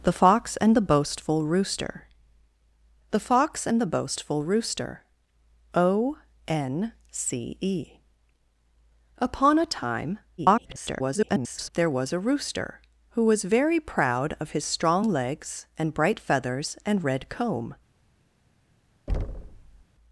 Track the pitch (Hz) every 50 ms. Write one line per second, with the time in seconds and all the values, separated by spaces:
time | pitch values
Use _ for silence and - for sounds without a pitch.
0 | - 180 170 - 190 185 202 233 - - - - - 220 226 240 202 - 147 147
1 | 147 - - - - - 156 160 156 151 170 190 196 - - - - - - -
2 | - _ _ _ _ _ _ _ _ _ _ _ _ _ _ _ _ _ _ _
3 | _ _ - 214 - - 247 247 285 320 - - - 220 226 233 233 165 151 127
4 | 127 135 - - - - 147 151 147 160 196 226 226 - - - 123 - - -
5 | _ _ _ _ _ _ _ _ _ _ _ _ _ _ - 165 175 180 196 208
6 | 233 269 311 - _ _ _ _ _ - 160 151 139 127 131 160 208 226 _ _
7 | _ _ - - - - - 123 117 127 - _ - 190 196 165 - - - _
8 | _ _ _ _ _ _ _ _ _ _ _ _ _ _ _ _ _ _ _ _
9 | _ _ _ - 247 247 - - 269 285 302 311 339 - - - - 120 117 113
10 | 117 143 196 - _ _ _ - 156 185 202 233 - - - - - - - -
11 | 131 135 135 196 214 - 202 147 123 - - - - - - - 170 165 135 127
12 | 131 - 170 175 190 240 285 277 - - - - - - - - _ _ _ _
13 | _ _ _ 233 226 220 214 214 - 175 214 240 277 320 339 330 - - - -
14 | 151 127 120 123 135 147 - - 160 - - 156 - - - - - 160 165 185
15 | 214 226 185 135 123 123 147 156 - - - - - _ _ - 160 160 151 -
16 | 151 180 226 - - - 147 135 139 127 127 131 160 - - - _ 202 208 196
17 | 175 139 131 131 - _ - - 240 233 180 117 117 113 - _ _ _ _ _
18 | _ _ _ _ _ _ _ _ _ _ _ _ _ _ _ _ _ _ _ _
19 | _ - - - - - - - - - - - - - - - - _ _ _
20 | _ _